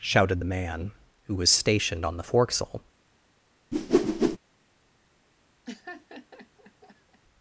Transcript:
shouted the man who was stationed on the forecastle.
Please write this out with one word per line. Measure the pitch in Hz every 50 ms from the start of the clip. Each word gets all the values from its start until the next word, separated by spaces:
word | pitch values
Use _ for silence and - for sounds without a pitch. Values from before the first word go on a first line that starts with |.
shouted | - - - 110 95 95 95 90
the | 87
man | 90 92 92 92 85 82 82 85 101 - _ _ _ _ _ _
who | - 104
was | 92 90 -
stationed | - - - 110 107 104 - - 101 85 87
on | 80 82
the | 85
forecastle. | - - - 120 123 - - - - - - - _ _ _ _ _ _ _ _ _ _ _ _ _ _ _ _ _ _ - - - - - - - - - - - - - - _ _ _ _ _ _ _ _ _ _ _ _ _ _ _ _ _ _ _ _ _ _ _ _ _ - 240 - _ 359 359 - _ _ - 262 - _ - 523 - _ _ _ - - _ _ - - - _ _ _ _ _ _ _ _ _